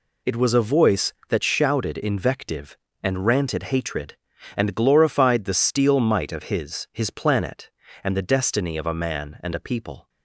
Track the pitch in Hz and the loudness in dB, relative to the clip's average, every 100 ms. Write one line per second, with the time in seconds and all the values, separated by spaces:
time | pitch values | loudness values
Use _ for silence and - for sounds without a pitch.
0 | _ _ - 117 123 120 107 147 139 98 | _ _ -4 0 2 2 2 4 4 4
1 | - _ _ 113 - - 143 143 95 71 | -2 _ _ -2 0 0 0 0 -2 -4
2 | 107 101 110 135 - 76 71 - _ _ | -4 0 -2 -2 -6 -8 -8 -20 _ _
3 | 98 95 98 131 139 92 - 131 - 78 | -4 0 0 0 0 -4 -2 -4 -2 -8
4 | 71 - _ _ - - 104 95 120 147 | -8 -16 _ _ -8 -2 -2 2 4 6
5 | 160 - 127 120 98 92 - - 139 139 | 4 4 4 2 0 0 0 2 4 4
6 | 113 104 76 80 - 95 71 - - - | 4 2 0 -6 -4 -4 -4 -10 -10 -4
7 | 110 - 156 127 85 - - _ - - | -6 -2 0 0 -2 -8 -20 _ -20 -8
8 | 98 95 92 135 - 107 87 78 78 82 | -4 -4 0 0 0 -2 -4 -4 -4 -4
9 | 85 76 73 73 87 80 - 120 76 67 | -4 -4 -8 -10 -8 -8 -6 -6 -6 -16
10 | _ _ | _ _